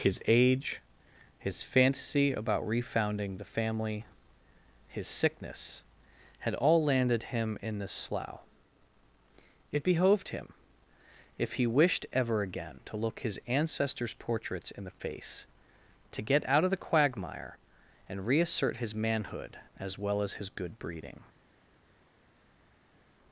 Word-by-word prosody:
His 95 - +3
age, 125 +4 +5 0.6
his - - -2
fantasy 135 +2 +4
about 110 -2 -1
refounding 105 -4 -1
the 100 - -10
family, 110 0 -3 0.8
his - - -6
sickness, - - 0 0.6
had - - -2
all 155 +5 +5
landed 125 -5 +2
him 115 -4 -2
in 110 -1 -4
this 100 -1 -4
slough. - - -1 1.3
It 150 - -1
behoved 185 +3 +4
him, - - -8 0.8
if - - -2
he 125 - +2
wished 155 +9 +4
ever 115 -4 +2
again 95 -3 -6
to - - -8
look 110 +1 -3
his 110 -6 -3
ancestors' 135 -3 0
portraits 115 -2 -4
in - - -10
the - - -10
face, - - -4 0.7
to - - -3
get 140 +7 +2
out 145 +5 +5
of 185 - +3
the 195 - -2
quagmire 130 - 0 0.5
and 95 +1 -7
reassert 150 -1 +3
his 110 -3 -3
manhood 110 -1 -3 0.2
as 95 0 -5
well 100 0 0
as 100 -1 +1
his 100 - -5
good 95 +1 -8
breeding. 80 -4 -10
115 Hz, 125 wpm, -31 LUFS, 105-135 Hz, 1.3 s, age